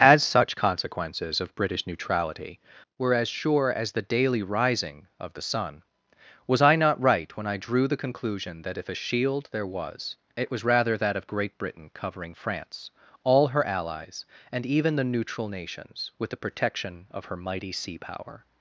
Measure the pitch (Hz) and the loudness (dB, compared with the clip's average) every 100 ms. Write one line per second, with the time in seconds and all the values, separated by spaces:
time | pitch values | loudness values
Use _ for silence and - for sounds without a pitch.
0 | 135 147 - 123 - - 104 90 - - | 10 8 6 4 4 2 0 0 -4 -6
1 | 82 - 82 78 90 - 98 90 - 82 | -6 -6 -6 -4 -6 -2 -2 -2 -6 -8
2 | - 90 82 78 85 87 _ - - _ | -2 0 0 -6 -12 -14 _ -20 -20 _
3 | 127 120 117 - 156 147 131 - 113 113 | 2 2 0 -2 2 4 4 0 -2 -4
4 | 98 120 131 123 95 104 123 120 82 71 | 0 2 4 2 0 2 2 0 -4 -10
5 | - _ 90 - - 117 87 73 _ _ | -20 _ -12 -10 -6 -4 -4 -10 _ _
6 | _ _ - - - 127 143 160 156 - | _ _ -20 -16 0 6 6 6 4 4
7 | 127 98 80 - 104 101 98 123 135 143 | 4 4 0 -8 -6 -6 0 2 2 0
8 | 131 120 117 98 92 82 87 92 - 90 | -4 -4 -4 -4 -6 -8 -8 -6 -6 -8
9 | - 120 131 139 139 107 98 92 78 - | -2 0 0 -2 -4 -6 -4 -6 -8 -8
10 | - - _ - 123 117 117 120 117 110 | -14 -14 _ -6 -4 -2 4 4 4 0
11 | 107 98 - 104 104 _ 95 - 78 - | 0 -2 -4 -4 -4 _ -8 -8 -20 -8
12 | 98 92 85 85 113 90 73 - - _ | -8 -8 -12 -6 -6 -6 -8 -16 -18 _
13 | - _ 131 135 143 139 117 95 82 78 | -20 _ 4 6 6 2 0 -2 -4 -8
14 | 80 - - - - 127 120 147 156 147 | -12 -16 -18 -20 -8 -6 0 2 2 0
15 | 127 120 110 - 107 98 85 - - - | 0 0 -2 -6 -6 -6 -8 -12 -14 -14
16 | - _ 113 - 110 - 123 - 95 87 | -14 _ -8 -4 -8 -2 -2 -2 -8 -10
17 | 92 98 - 90 92 95 98 92 - 85 | -12 -12 -8 -6 -4 -6 -6 -8 -8 -10
18 | - - - 113 _ _ | -10 -10 -12 -16 _ _